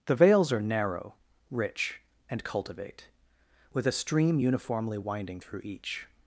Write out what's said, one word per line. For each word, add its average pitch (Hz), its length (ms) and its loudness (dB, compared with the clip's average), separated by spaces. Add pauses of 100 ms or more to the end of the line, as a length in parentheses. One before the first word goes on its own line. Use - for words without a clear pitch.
The 139 80 2
vales 175 360 6
are 110 100 0
narrow, 104 540 -2 (340)
rich, - 520 -4 (280)
and 117 140 -6
cultivate, - 640 -8 (640)
with 127 120 -2
a 131 60 4
stream 156 480 2
uniformly 120 600 -2
winding 101 420 -6
through 92 260 -12
each. - 440 -12 (200)